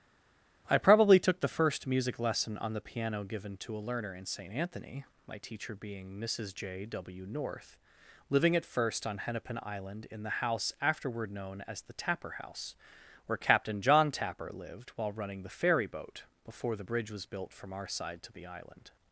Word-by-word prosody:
I - - +6
probably 205 -2 +11
took 185 +1 +2
the - - +3
first 155 -4 +1
music 130 -1 0
lesson 115 -2 0
on 110 -1 -4
the 110 - -4
piano 110 -3 -4
given 100 0 -7
to 110 +1 -7
a 105 0 -7
learner 115 -6 -4
in 95 +1 -12
Saint 95 - -5
Anthony, 140 -2 -5 0.2
my - - -9
teacher 110 +2 -9
being 100 -1 -10
Missus 110 -2 -3
J 95 0 -7
W 90 -3 -9
North, 145 +8 -7 0.5
living 170 +5 +6
at 170 - +1
First 115 -3 0
on 105 -3 -4
Hennepin 115 0 -4
Island 100 +1 -8
in 110 -1 -10
the 110 - -2
house 115 -2 +1
afterward 125 -9 0
known 95 0 -8
as - - -7
the - - -18
Tapper - - -3
House, - - -8 0.5
where - - -1
Captain 105 -2 +4
John 150 +6 +8
Tapper - - -4
lived 125 - -12
while 105 -2 -2
running 100 -2 -7
the 95 - -11
ferry - - +4
boat, - - -11 0.2
before 115 -2 -4
the 100 - -10
bridge 115 +2 -3
was 100 -3 -7
built 95 -1 -9
from 95 - -13
our 95 0 -7
side - - -5
to - - -13
the 90 0 -14
island. 90 -2 -15
110 Hz, 190 wpm, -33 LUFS, 100-125 Hz, 0.5 s, probably